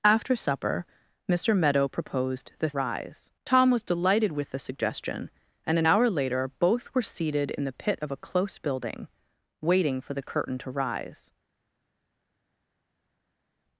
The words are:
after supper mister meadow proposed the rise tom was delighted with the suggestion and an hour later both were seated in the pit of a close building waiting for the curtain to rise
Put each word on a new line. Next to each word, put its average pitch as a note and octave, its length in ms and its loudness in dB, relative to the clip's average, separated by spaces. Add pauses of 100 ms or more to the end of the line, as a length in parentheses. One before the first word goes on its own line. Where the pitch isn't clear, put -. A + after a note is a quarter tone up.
after A3 320 4
supper D#3 520 -2 (400)
mister F3+ 260 2
meadow C#3+ 340 4
proposed C3 680 -4
the D3+ 140 -2
rise A#2+ 600 -6 (140)
tom B3+ 260 6
was A#3+ 120 2
delighted F#3 500 2
with D3 200 -4
the C#3 60 -6
suggestion - 720 -4 (360)
and D#3+ 120 2
an D#3+ 80 2
hour G#3 280 4
later C3 480 -2
both G3+ 340 0
were B3+ 80 2
seated D3 500 -2
in - 120 -4
the C3+ 100 -4
pit - 300 -4
of D3 80 -6
a C#3 60 -6
close - 420 -4
building C3 480 -6 (540)
waiting D#3+ 380 2
for C3+ 140 -8
the C#3 80 -4
curtain - 380 -4
to C3 120 -8
rise B2+ 600 -6 (2500)